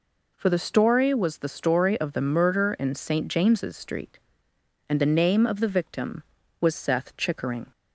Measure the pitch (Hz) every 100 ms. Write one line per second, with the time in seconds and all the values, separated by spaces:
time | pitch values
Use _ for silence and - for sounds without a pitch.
0 | _ _ _ _ 190 175 - 220 220 247
1 | 269 269 175 - 143 - 165 170 185 208
2 | 147 135 139 156 175 190 202 - 135 139
3 | - 156 156 165 196 226 - - - 80
4 | - _ _ _ _ _ _ _ _ 147
5 | 143 156 175 208 226 202 220 185 - -
6 | 123 - _ _ _ _ 165 - - 127
7 | - - - 160 127 120 113 _ _